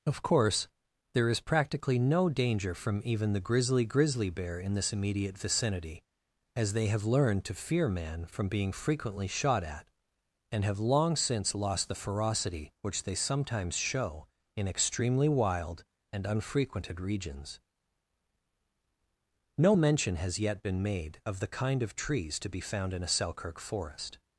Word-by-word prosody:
Of 150 -3 -2
course, 110 -2 +4 0.5
there 115 -1 +4
is 115 - +2
practically 145 -4 +1
no 160 +9 +4
danger 115 - 0
from 105 +3 -3
even 110 -3 0
the 100 - 0
grizzly 120 +5 +3
grizzly 125 -5 +2
bear 85 -1 -6
in 100 +2 -4
this 100 +2 +1
immediate 100 -1 -2
vicinity, 90 -7 -1 0.5
as 105 -3 0
they 110 -1 +1
have 105 0 0
learned 110 -5 +3
to 110 - -5
fear 165 - 0
man 85 -3 -5
from 95 +3 -4
being 100 -2 -1
frequently 105 -6 -3
shot 95 - +2
at, - - -10 0.6
and 105 -3 -1
have 100 -1 -1
long 145 +9 +4
since 120 -9 +2
lost 100 -3 0
the - - -5
ferocity 100 -6 -2
which 100 -3 -3
they 95 - -5
sometimes 115 -6 -1
show - - -2 0.3
in 105 -2 -2
extremely 125 - +3
wild 90 - 0 0.3
and 100 -2 -6
unfrequented 105 - -2
regions. 90 -7 -6 2.0
No 195 +8 +7
mention 150 - +4
has 90 +3 -3
yet 105 -2 -1
been 95 -2 -2
made 90 -7 -4
of 100 -3 -5
the - - -3
kind 130 -1 -1
of 105 -4 -3
trees 85 - -2
to - - -6
be 95 -2 -7
found 95 -1 -4
in 90 -1 -5
a - - -7
Selkirk - - -1
forest. - - -7
105 Hz, 155 wpm, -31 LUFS, 95-125 Hz, 2.0 s, No